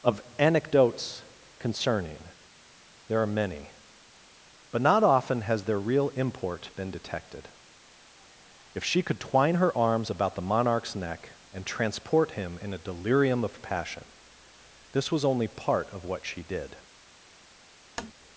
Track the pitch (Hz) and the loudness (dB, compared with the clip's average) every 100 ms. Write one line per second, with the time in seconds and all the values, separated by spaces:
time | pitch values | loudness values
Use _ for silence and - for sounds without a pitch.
0 | 208 202 - - 147 160 - 143 123 - | 2 0 -10 2 4 4 4 6 6 4
1 | - - - - - - 120 107 135 107 | -10 -10 -16 -20 -20 -4 -4 0 0 0
2 | 85 78 82 - - - - - - - | -2 -10 -16 -20 -20 -20 -20 -20 -20 -20
3 | - 113 107 107 101 78 71 - - - | -2 0 2 0 -2 -6 -14 -20 -20 -20
4 | - - - - - - - 117 139 208 | -20 -20 -20 -20 -20 -20 -6 2 4 6
5 | 208 131 - 123 104 113 98 104 101 135 | 6 4 2 -2 0 -2 0 -2 2 2
6 | 139 131 131 - 92 85 - - 95 87 | 0 0 -2 -2 -6 -6 -10 -10 -8 -8
7 | - - - - - - - - - - | -8 -10 -10 -16 -16 -20 -20 -20 -20 -20
8 | - - - - - - - 95 - 180 | -20 -20 -20 -20 -20 -20 -12 -6 0 0
9 | - - - 131 147 175 180 - 113 113 | 0 -6 2 4 4 4 2 2 2 2
10 | 107 90 98 - 92 110 120 117 - 101 | -2 -2 -2 -2 0 2 2 0 -2 -6
11 | 85 82 - - - 95 92 - 110 - | -6 -8 -12 -20 -14 -12 -8 -2 -2 -4
12 | - 160 156 - 90 87 104 92 98 87 | 0 0 2 -4 -8 -8 -8 -8 -8 -6
13 | 98 135 135 123 107 - - 92 80 - | 2 4 4 2 -2 -6 -6 -4 -4 -12
14 | - - - - - - - - - 135 | -16 -20 -20 -20 -20 -20 -20 -20 -4 -4
15 | - 160 139 127 110 - - 107 80 98 | 0 0 2 2 -2 -2 0 0 0 -10
16 | 87 87 - - 85 90 69 - - - | -8 -6 -6 -10 -6 -6 -6 -14 -20 -20
17 | - - - - - - - - - - | -20 -20 -20 -20 -20 -20 -20 -20 -14 -12
18 | - - - | -12 -18 -20